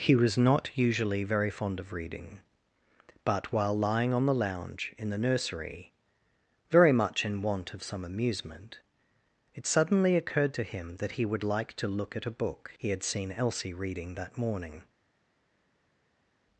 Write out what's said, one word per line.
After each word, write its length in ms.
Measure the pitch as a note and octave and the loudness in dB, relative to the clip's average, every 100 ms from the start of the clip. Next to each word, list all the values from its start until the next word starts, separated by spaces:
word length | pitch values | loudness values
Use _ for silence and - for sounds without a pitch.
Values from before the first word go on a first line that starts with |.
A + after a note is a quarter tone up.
He 140 | - | 6
was 200 | B2+ A#2+ | 6 6
not 360 | B2 B2 C#3 - | 6 6 4 0
usually 500 | - B2 A2 G#2+ G2+ | 0 0 2 -2 -2
very 280 | G2+ G#2+ G#2 | 0 0 0
fond 280 | - G2+ F#2 | -2 -4 -4
of 140 | F#2 | -6
reading, 480 | F2 E2 - E2+ G2+ _ _ _ _ _ _ - _ | -8 -8 -10 -12 -18 _ _ _ _ _ _ -20 _
but 300 | - G2 - | -2 -2 -2
while 240 | A2+ G#2 G#2 | 0 0 0
lying 380 | G#2 A2+ B2 | 0 0 2
on 100 | B2 | 2
the 80 | C3+ | 2
lounge 640 | C3 G2+ F#2 F2+ F2+ - - | 0 -2 -4 -8 -10 -12 -8
in 140 | G#2+ | -6
the 60 | G2+ | -2
nursery, 760 | B2 B2+ - E2+ D#2 D#2+ - _ _ _ _ _ _ _ _ | 0 0 -2 -6 -8 -12 -18 _ _ _ _ _ _ _ _
very 200 | E3+ E3+ | 8 8
much 320 | B2 G#2 - | 6 2 0
in 200 | A2 G2+ | -2 -2
want 320 | G#2 G2 F2 | -2 -2 -6
of 80 | F#2+ | -12
some 200 | - G2 | -8 -8
amusement, 760 | F2 F#2+ A#2+ G#2 E2+ E2 G#2+ - _ _ _ _ _ _ _ | -6 -2 -2 -2 -8 -16 -18 -20 _ _ _ _ _ _ _
it 140 | - - | -10 0
suddenly 480 | F3+ D#3+ G3 F#3 | 2 4 4 4
occurred 400 | F3 D#3+ D3+ C#3+ | 2 2 0 0
to 100 | C3+ | 0
him 320 | A2 F#2+ E2+ F2+ | -6 -6 -8 -6
that 120 | G#2 | -6
he 140 | - G#2+ | -2 -2
would 180 | G#2 | 0
like 300 | G#2 G#2 A#2 | 0 -2 -4
to 220 | - G#2+ G2+ | -6 -4 -2
look 200 | G2+ A2+ | -4 -6
at 100 | A#2+ | -8
a 120 | A2+ | -4
book 340 | A2 - - - | -4 -4 -16 -6
he 100 | G#2+ | -4
had 160 | F#2+ | -2
seen 280 | - G#2 G2 | -4 -4 -4
Elsie 420 | F#2+ B2 - F#2+ | -2 -2 -2 -8
reading 400 | F2 F#2+ F2+ E2+ | -6 -6 -6 -6
that 240 | F2+ F2+ - | -8 -8 -4
morning. 460 | A#2 G2+ E2+ D#2 - _ _ _ _ _ _ _ _ _ _ _ _ _ _ _ _ | -2 -2 -6 -12 -20 _ _ _ _ _ _ _ _ _ _ _ _ _ _ _ _